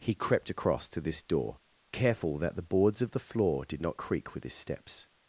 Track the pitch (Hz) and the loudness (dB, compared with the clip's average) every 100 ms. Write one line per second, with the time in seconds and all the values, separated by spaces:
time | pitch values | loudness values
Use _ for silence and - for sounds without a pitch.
0 | - 107 - 123 - - 95 69 - - | -2 -2 2 2 2 0 2 0 -2 -4
1 | 76 76 - 80 55 - _ _ _ - | -4 -4 0 0 0 -8 _ _ _ 0
2 | 123 110 85 73 85 - 85 95 101 107 | 2 2 -2 0 -2 -4 0 4 4 4
3 | 123 - - 113 95 69 69 73 82 - | -2 -4 -4 2 2 2 -2 -4 -4 -4
4 | - 85 - - - - - - - - | -4 -4 -2 -10 -8 -8 -6 -8 -8 -14
5 | - _ | -14 _